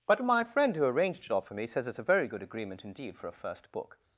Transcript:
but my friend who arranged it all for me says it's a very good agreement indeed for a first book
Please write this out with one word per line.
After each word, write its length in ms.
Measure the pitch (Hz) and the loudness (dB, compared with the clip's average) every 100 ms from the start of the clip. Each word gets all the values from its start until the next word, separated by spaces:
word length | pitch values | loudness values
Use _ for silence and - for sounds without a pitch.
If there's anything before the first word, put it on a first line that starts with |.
| - | 2
but 180 | 214 | 2
my 180 | 247 233 | 4 2
friend 340 | 233 285 285 | 4 2 2
who 100 | 160 | 4
arranged 400 | 135 127 190 - | 2 4 0 -2
it 60 | - | 0
all 100 | 101 | -2
for 120 | - | 0
me 140 | 101 117 | -8 -4
says 200 | 143 123 | -2 -4
it's 120 | 113 | -6
a 40 | |
very 240 | 113 190 165 | 2 2 2
good 160 | 104 | -6
agreement 420 | 95 113 104 92 | -8 -8 -8 -8
indeed 320 | 104 95 123 85 | -12 -10 -12 -10
for 100 | 87 | -12
a 60 | |
first 380 | - 95 87 _ | -8 -10 -10 _
book 280 | - - - _ | -10 -10 -16 _